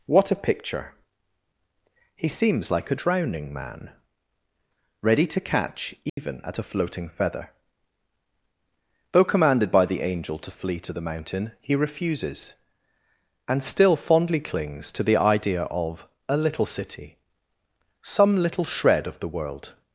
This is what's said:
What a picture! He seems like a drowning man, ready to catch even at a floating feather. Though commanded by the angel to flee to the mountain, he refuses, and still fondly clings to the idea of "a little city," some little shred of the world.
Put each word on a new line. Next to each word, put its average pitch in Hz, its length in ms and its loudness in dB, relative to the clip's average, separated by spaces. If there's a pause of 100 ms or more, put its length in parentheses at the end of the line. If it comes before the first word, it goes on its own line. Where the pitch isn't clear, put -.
What 180 260 4
a 196 40 2
picture! - 580 -6 (1200)
He - 120 -4
seems 165 440 2
like - 200 -2
a 143 40 0
drowning 117 600 -4
man, 65 380 -12 (1080)
ready 113 260 4
to - 140 -2
catch - 520 -4 (120)
even - 380 -8
at - 160 -6
a 107 40 -6
floating 87 460 -4
feather. - 400 -4 (1600)
Though 185 120 6
commanded 135 480 4
by 95 140 6
the 87 160 -4
angel 80 380 -4
to - 120 -12
flee 90 280 -6
to - 120 -6
the 82 100 -6
mountain, 82 500 -6 (100)
he 139 140 -2
refuses, 147 760 -2 (920)
and 131 160 0
still 190 320 4
fondly 165 440 2
clings 76 520 -4
to - 120 -2
the 107 120 4
idea 95 480 2
of 82 420 -6 (220)
"a 143 80 0
little 151 300 0
city," - 520 -4 (840)
some 202 400 4
little 170 240 -2
shred 87 420 2
of 78 120 -12
the 82 120 -6
world. 73 440 -8 (200)